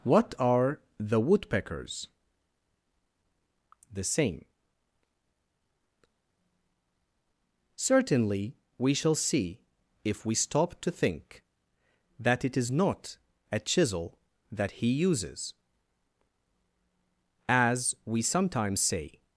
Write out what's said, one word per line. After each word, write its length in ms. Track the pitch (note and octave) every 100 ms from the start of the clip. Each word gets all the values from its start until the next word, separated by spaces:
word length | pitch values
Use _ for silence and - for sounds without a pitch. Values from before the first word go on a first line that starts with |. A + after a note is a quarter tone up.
What 300 | A#2 G3+ A#3 -
are 400 | B2 B2 C3 D3+ _ -
the 200 | G#2 A2
woodpecker's? 880 | B2 G3+ - G2+ - C#2+ B1 - - _ _ _ _ _ _ _ _ _ _ _ _ _ _ _ _ _ _
The 100 | G2
same. 420 | F#2+ - B2+ C#2+ - _ _ _ _ _ _ _ _ _ _ _ _ _ _ _ _ _ _ _ _ _ _ _ _ _ _ _ _ _ _ _ _
Certainly 800 | - - C4 C4 B2+ G#2+ G2 G#2 - _ -
we 160 | B2+
shall 180 | C#3 D#3+
see, 480 | D#3 - D#3 F2 F#2+ _ _ _ _
if 220 | G#2+ G2+
we 80 | G#2+
stop 480 | A2 - D3 E3 -
to 100 | -
think, 520 | F3 A#2 D#2 - - _ _ _ _ _ _ _ -
that 240 | A#2 B2
it 140 | C3 C3+
is 140 | A#2+
not 480 | C3+ F#3+ A2 - - _ _ _
a 80 | G#2+
chisel 580 | - - C#3+ F2+ E2+ _ _ _ _
that 220 | G#2 G2+
he 160 | - A#2+
uses, 680 | C3+ F#3 C#3 C#2 - - _ _ _ _ _ _ _ _ _ _ _ _ _ _ _ _ _ _ _ -
as 460 | B2+ A#2+ B2 B2 - -
we 160 | A2+
sometimes 580 | A2+ F3 F#3+ C3 G2+ G2
say. 420 | - F2 D2 - _